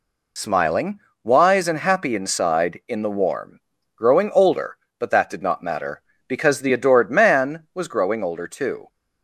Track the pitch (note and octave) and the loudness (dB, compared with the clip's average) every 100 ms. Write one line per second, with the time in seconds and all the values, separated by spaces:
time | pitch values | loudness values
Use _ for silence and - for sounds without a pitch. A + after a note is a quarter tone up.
0 | _ _ _ - - F#2+ D#2+ F2 E3+ G3+ | _ _ _ -14 -2 0 0 0 -4 -10
1 | _ _ G#2+ C3 F3 G3 E3+ D#3 F#3+ F#3 | _ _ 0 4 4 2 0 -4 -2 -2
2 | D3+ G#2+ F#2+ - F2+ D#2+ F2 E2+ - A2 | -2 -4 -4 -2 0 0 -2 -4 -10 -6
3 | G#2+ G2+ F2+ A#1+ G1+ _ _ _ _ _ | -6 -2 -2 -2 -10 _ _ _ _ _
4 | A2+ D3+ G#3 F#3 F#3+ C3+ A1 - _ _ | 4 4 4 2 4 2 -6 -12 _ _
5 | A#2+ G#2+ F2+ F2 F#2 D#2+ F2 D2+ C#2+ D2 | 0 2 0 -4 -4 -4 -4 -6 -8 -12
6 | _ _ _ A2+ D3+ C3+ C3+ B2 C3+ B2 | _ _ _ 0 0 0 -2 0 4 4
7 | G2+ D#3 A3 C#3+ C3 D#3+ _ F#3 E3 A2+ | 4 2 4 2 0 -8 _ -12 -6 -2
8 | F#2+ A2+ F#2 E2+ F2 - B2 B1 - _ | -2 -2 -4 -6 -12 -6 -6 -6 -14 _
9 | _ _ | _ _